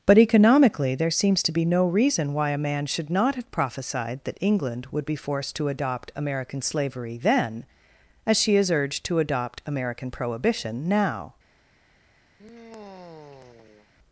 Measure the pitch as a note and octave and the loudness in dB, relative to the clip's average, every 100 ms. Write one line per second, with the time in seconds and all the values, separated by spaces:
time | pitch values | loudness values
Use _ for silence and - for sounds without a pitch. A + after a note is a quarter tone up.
0 | - G3+ A#3 A3 G#3+ C#4 C4 - C3+ C3+ | 8 8 8 8 8 8 6 4 -2 0
1 | E3 - G3+ F#3+ - D#3+ E3 F3 F3+ F#3 | -2 0 0 2 0 0 2 2 2 2
2 | C4+ A3 C#3+ D3 D3 D3 D3 D3 C#3+ - | 2 2 -2 -2 -2 -2 -2 -4 -4 -6
3 | D3+ F3+ B3 C4+ - - C3+ - - C3 | -2 0 0 -2 -8 -4 -4 -4 -6 -6
4 | A2+ C3 - - G3 G#3 C3+ A#2 C3 C#3+ | -6 -6 -8 -2 0 2 0 -6 -6 -6
5 | C#3+ D3+ - C#3 C#3+ - D3 C#3 C3+ B2 | -4 -6 -4 -4 -4 -4 -4 -2 -4 -4
6 | - - D3 C3+ B2+ C#3 - D#3 C#3 B2+ | -8 -6 -4 -4 -6 -8 -6 -4 -4 -6
7 | A#2 A#2 D#3 C4 A#2+ A2 - _ _ _ | -10 -2 0 2 0 -8 -14 _ _ _
8 | _ _ - A3 - G3+ F#3 D#3 C#3 - | _ _ 0 0 4 2 2 0 -2 -6
9 | - E3 D3+ C3 B2 - - C#3+ B2+ A#2 | -2 -2 0 -2 -4 -8 -6 -4 -4 -6
10 | B2+ - A#2+ A#2 G#3 A3 A2 A#2 E3 G#3 | -10 -6 -6 0 -2 -2 -6 -6 0 0
11 | F#3+ A2 D#2 _ _ _ _ _ _ _ | 0 -4 -10 _ _ _ _ _ _ _
12 | _ _ _ _ G#3+ A#3 A3+ A3 G3+ F#3+ | _ _ _ _ -20 -20 -20 -18 -18 -18
13 | F3 D#3+ D3 C#3 B2+ A#2 A2 G#2 G#2+ _ | -18 -18 -20 -20 -20 -20 -20 -20 _ _
14 | _ | _